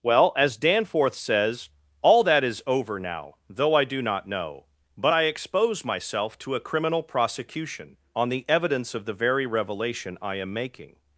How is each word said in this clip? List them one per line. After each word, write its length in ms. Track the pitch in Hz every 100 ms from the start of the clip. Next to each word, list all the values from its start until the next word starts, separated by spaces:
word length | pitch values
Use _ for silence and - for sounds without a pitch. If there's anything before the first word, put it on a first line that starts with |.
Well, 300 | 120 120 180
as 220 | 135 143 113
Danforth 580 | 151 208 214 165 135
says, 540 | - - 107 107 123 - _ _ _
all 220 | 160 208
that 200 | 185 151
is 200 | 127 107
over 340 | - 131 110 101
now, 340 | 92 85 73 _ _
though 260 | 90 151
I 80 | 151
do 180 | 131 135
not 260 | 117 98 95
know 380 | 98 80 69 _ _ _ -
but 120 | 131
I 100 | 165
expose 600 | 156 156 - 185 233 208
myself 520 | 123 95 - 107 107 -
to 160 | -
a 40 | 127
criminal 440 | - 160 160 165
prosecution 920 | 156 131 117 - - 156 156 - 76 - _
on 120 | 117 120
the 180 | 131 127
evidence 440 | 160 165 135 123
of 120 | 117
the 80 | 104
very 320 | 98 120 135
revelation 720 | 131 113 101 101 117 117 92 92
I 140 | 101
am 160 | 98 95
making. 460 | 107 127 - 71 _ _